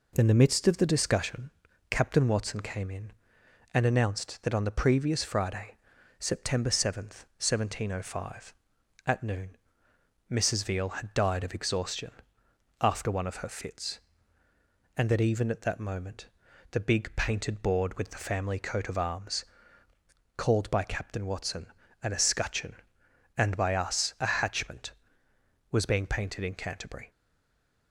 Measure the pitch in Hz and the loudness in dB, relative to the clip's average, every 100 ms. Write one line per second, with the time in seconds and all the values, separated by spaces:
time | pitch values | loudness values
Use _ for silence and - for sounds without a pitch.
0 | _ - 113 110 135 - 196 180 175 151 | _ 4 8 10 8 8 4 4 2 2
1 | - 104 - - 131 _ _ _ _ - | 2 0 0 -8 -14 _ _ _ _ -2
2 | 127 151 127 104 - 104 101 - 95 98 | 2 4 4 2 0 -8 -6 -6 -6 -6
3 | 107 - _ _ _ _ _ 127 120 123 | -12 -16 _ _ _ _ _ 2 6 6
4 | 110 101 - - 120 110 104 - 135 135 | 4 0 -8 -4 -2 0 0 2 4 4
5 | 147 156 - 110 92 98 104 - _ _ | 2 -2 0 0 -2 -6 -12 -18 _ _
6 | - _ - 131 - 127 120 - 107 98 | -20 _ -4 -4 0 0 2 2 0 -2
7 | 104 - - _ - 113 107 - 107 92 | -10 -16 -20 _ 0 0 0 -2 -4 -4
8 | - 95 95 - - _ _ _ _ _ | -4 -6 -8 -12 -18 _ _ _ _ _
9 | - 127 110 92 92 - _ _ _ _ | -4 -2 -2 -6 -8 -16 _ _ _ _
10 | _ _ _ 120 - 107 - 95 95 - | _ _ _ 0 0 0 -2 -2 -2 -6
11 | 107 - 98 92 90 - - 95 90 - | -4 2 2 2 -4 -6 -2 -2 -2 -6
12 | - - _ _ _ _ _ _ 113 - | -10 -16 _ _ _ _ _ _ 2 2
13 | - 95 92 - 90 - - - - - | -2 -2 -4 -6 -10 -10 -14 -10 -10 -10
14 | _ _ _ _ _ _ _ _ _ - | _ _ _ _ _ _ _ _ _ -2
15 | 117 110 113 110 113 110 113 104 104 95 | 2 4 4 2 0 0 -2 -2 -6 -6
16 | 92 - - _ _ - - 117 101 113 | -8 -14 -20 _ _ -20 -6 -4 2 2
17 | - - - 104 - 104 98 92 92 - | 2 -2 0 -2 -2 -2 2 2 0 -4
18 | 113 - - 98 98 95 - 104 95 95 | -8 -8 -4 -4 -2 -4 -4 -4 -2 -2
19 | 87 85 101 - - - - - _ _ | -2 -4 -6 -8 -8 -20 -20 -20 _ _
20 | _ _ _ - - 107 104 107 92 - | _ _ _ -4 2 2 2 -2 0 -6
21 | - - 98 95 - 87 82 - _ _ | -6 -8 -6 -4 -6 -8 -12 -20 _ _
22 | 110 95 - - - - - - _ _ | -6 0 0 0 -2 -4 -8 -16 _ _
23 | _ _ _ - 107 95 92 95 90 - | _ _ _ 0 0 2 2 2 0 -2
24 | - - 127 - 104 - - - - - | -2 -2 -2 0 -2 -2 -6 -10 -16 -18
25 | _ _ _ _ _ _ _ 113 98 101 | _ _ _ _ _ _ _ 0 2 0
26 | 98 - 98 - 95 95 95 - - - | 0 -4 -4 -4 -6 -6 -8 -8 -12 -14
27 | - _ _ _ _ _ _ _ _ | -16 _ _ _ _ _ _ _ _